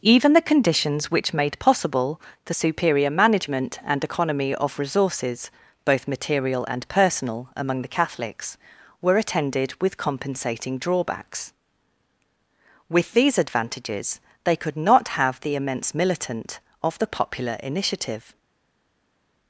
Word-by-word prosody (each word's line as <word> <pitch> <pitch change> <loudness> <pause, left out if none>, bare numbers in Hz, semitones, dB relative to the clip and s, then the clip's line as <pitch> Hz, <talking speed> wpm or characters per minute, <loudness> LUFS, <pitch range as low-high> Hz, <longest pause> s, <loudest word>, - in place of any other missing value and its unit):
Even 250 +7 +8
the 335 - +9
conditions 165 - +2
which 170 - +1
made 145 -2 0
possible 155 - +2 0.3
the 170 - -4
superior 155 -3 +2
management 160 - +2
and 145 0 -1
economy 145 -4 -1
of 145 -1 -3
resources, 140 -5 -1 0.3
both 135 -3 +2
material 130 -2 -1
and 125 0 -5
personal, 130 - +1
among 130 -2 -3
the - - -12
Catholics, 120 - -3 0.4
were 185 +2 +4
attended 140 -11 -1
with 190 +1 0
compensating 130 -3 -4
drawbacks. 175 +5 -3 1.4
With 175 0 +2
these 250 +1 +5
advantages 120 - -2 0.2
they 170 - +4
could 155 -1 -6
not 220 +12 +6
have 130 -1 0
the 145 -1 -3
immense 135 -2 -3
militant 150 -9 -3 0.2
of 160 0 -2
the 220 - 0
popular 125 - -4
initiative. 135 - -4
145 Hz, 120 wpm, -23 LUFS, 130-175 Hz, 1.4 s, the